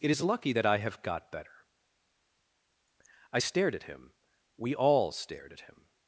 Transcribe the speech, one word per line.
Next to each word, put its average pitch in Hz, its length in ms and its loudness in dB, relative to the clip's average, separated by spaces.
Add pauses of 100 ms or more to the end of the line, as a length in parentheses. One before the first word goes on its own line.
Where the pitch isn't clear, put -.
It 147 100 0
is 147 140 0
lucky 175 300 0
that 113 140 2
I 104 120 6
have 107 260 -4
got 85 280 -6
better." - 340 -14 (1700)
I 123 80 2
stared 170 360 0
at 85 100 -8
him; 64 300 -16 (440)
we 120 160 -2
all 131 380 4
stared 69 400 -12
at 69 100 -18
him. - 240 -20 (220)